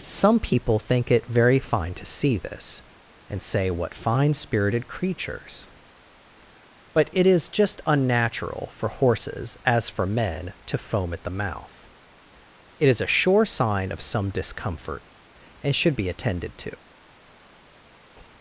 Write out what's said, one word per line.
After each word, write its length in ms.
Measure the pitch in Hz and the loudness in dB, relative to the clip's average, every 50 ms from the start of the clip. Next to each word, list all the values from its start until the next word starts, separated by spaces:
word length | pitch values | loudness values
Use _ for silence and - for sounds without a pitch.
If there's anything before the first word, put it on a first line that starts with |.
| - | 0
Some 360 | - - - - 202 233 220 | 2 2 4 6 6 4 4
people 400 | - - - 120 - - 110 107 | 2 0 0 0 2 2 0 0
think 320 | - - 127 123 123 - | 0 0 0 0 2 2
it 140 | 123 117 - | 2 0 2
very 340 | 117 113 120 117 123 131 131 | 0 2 4 4 4 4 2
fine 340 | - - - 104 82 87 90 | 0 -2 -2 -2 -2 -4 -6
to 120 | - - | -2 0
see 320 | - - - - 147 120 | 2 2 4 4 2 0
this, 440 | 87 - - - - - - - - - - - - - - - - - | 0 -4 -10 -6 -4 -2 -2 -2 -2 -4 -18 -20 -20 -20 -20 -20 -20 -12
and 140 | - 107 92 | -10 -4 0
say, 280 | - - - 107 95 95 | 2 2 2 2 2 0
"What 240 | 87 85 85 - - | -2 -4 -4 -6 -8
fine 400 | - - 113 113 131 143 151 151 | -6 -2 0 2 2 2 2 2
spirited 540 | - - - - 107 101 101 104 120 120 | 2 0 0 0 0 2 2 0 -2 -4
creatures!" 800 | - - - 185 190 180 - - - - - - - - - - - - - - - - - - - - - - - - - - - - - - - - - - - - | -6 -8 -6 -4 -6 -4 -6 -8 -10 -10 -12 -10 -8 -8 -8 -8 -8 -12 -20 -20 -20 -20 -20 -20 -20 -20 -20 -20 -20 -20 -20 -20 -20 -20 -20 -20 -20 -20 -20 -20 -2 0
But 160 | 160 147 - | 0 0 2
it 140 | - 185 180 | 2 2 4
is 220 | 190 185 170 - | 4 4 4 2
just 340 | - - - 208 190 - - - | 0 2 2 2 2 2 -2 0
unnatural 840 | - 151 143 131 127 123 120 117 117 - - - - - - - - - | 0 2 2 2 2 2 2 0 0 -2 -6 -8 -8 -8 -8 -10 -10 -8
for 140 | - - | -6 -6
horses 680 | 107 - - 135 123 113 - - - - - - - - - - | -6 -2 2 2 2 4 2 0 -4 -4 -6 -6 -6 -6 -2 0
as 260 | 127 120 120 - - | 0 2 2 0 -2
for 160 | - - 92 | -4 -4 -2
men 480 | 92 104 120 113 95 80 80 87 92 - - - | -2 0 -2 -2 -2 -4 -8 -10 -12 -12 -12 -8
to 120 | - - | -6 -6
foam 360 | 131 - - - 104 92 87 85 | -6 -6 -4 -4 -2 -2 -4 -6
at 100 | - - | -8 -8
the 60 | 87 | -8
mouth; 580 | 90 98 104 92 78 - - - - - - - - - - - - - - - - - - - - - - - - - | -6 -4 -6 -6 -6 -10 -14 -16 -20 -20 -20 -20 -20 -20 -20 -20 -20 -20 -20 -20 -20 -20 -20 -20 -20 -20 -20 -20 -4 0
it 80 | 156 | 2
is 120 | 135 123 - | 2 4 2
a 60 | 98 | 0
sure 400 | - - - - 180 190 208 226 | 0 -2 0 2 2 4 4 4
sign 460 | - - - 127 110 104 95 95 98 | 4 4 4 4 2 0 0 -2 -4
of 100 | 98 - | -2 0
some 280 | - - - 113 101 98 | 0 2 2 2 -2 -2
discomfort, 760 | 98 92 87 - - - - 107 85 - - - 71 - - - - - - - - - - - - - | -4 -2 -2 -2 -2 -2 -6 -6 -8 -6 -8 -10 -10 -10 -12 -20 -20 -20 -20 -20 -20 -20 -20 -20 -20 -6
and 140 | - 143 135 | -4 -2 -2
should 200 | - - 170 143 | 2 2 0 0
be 120 | 120 98 | 0 -4
attended 500 | 90 87 - - 120 92 87 - - - | -4 -4 -4 -4 -2 -2 -2 -6 -8 -8
to. 140 | - - - - - - - - - - - - - - - - - - - - - - - - - - - - - - - - - - - - - | -8 -8 -8 -10 -14 -20 -20 -20 -20 -20 -20 -20 -20 -20 -20 -20 -20 -20 -20 -20 -20 -20 -20 -20 -20 -20 -20 -20 -20 -20 -20 -20 -20 -20 -20 -20 -20